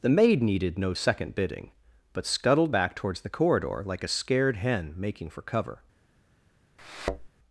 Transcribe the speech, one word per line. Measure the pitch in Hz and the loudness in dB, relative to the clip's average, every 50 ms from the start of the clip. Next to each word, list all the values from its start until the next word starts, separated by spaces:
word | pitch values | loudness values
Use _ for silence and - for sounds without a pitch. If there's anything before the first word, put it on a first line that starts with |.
The | - 123 | 4 4
maid | 139 190 226 240 214 143 | 6 6 6 6 6 4
needed | 117 107 98 95 92 90 82 95 | 4 2 2 2 0 -2 -2 -2
no | 98 92 90 | -2 -2 -2
second | - - 123 113 - 87 71 - | 0 0 0 0 0 -4 -6 -2
bidding, | - 95 82 - - - - _ _ _ _ _ _ _ _ _ | -2 -2 -2 -4 -10 -12 -16 _ _ _ _ _ _ _ _ _
but | - 92 | -8 -6
scuttled | - - - - 123 139 151 165 160 | -4 -6 0 4 4 4 6 4 4
back | 123 98 90 87 - | 2 2 2 0 -2
towards | - - 98 87 - | -4 -4 -4 -4 -4
the | - 104 | -8 -10
corridor | - - 160 175 143 104 - 64 50 60 101 | -2 0 2 2 2 2 0 -2 -6 -6 -6
like | 95 92 - - | -6 -6 -6 -4
a | 90 - | -6 -6
scared | - - - 131 127 135 135 120 | -6 -2 0 0 2 2 0 0
hen | 95 110 127 123 98 82 76 80 | 0 -2 -2 0 -2 -4 -6 -8
making | 90 95 104 101 - 82 78 | -6 -6 -6 -6 -6 -10 -12
for | - - | -12 -12
cover. | - - - 113 95 - - - _ _ _ _ _ _ _ _ _ _ _ _ _ _ _ _ _ _ _ _ - - - - - - 95 - - - _ _ _ _ | -10 -4 -4 -4 -4 -4 -10 -16 _ _ _ _ _ _ _ _ _ _ _ _ _ _ _ _ _ _ _ _ -20 -20 -16 -6 -6 -6 -6 -6 -12 -18 _ _ _ _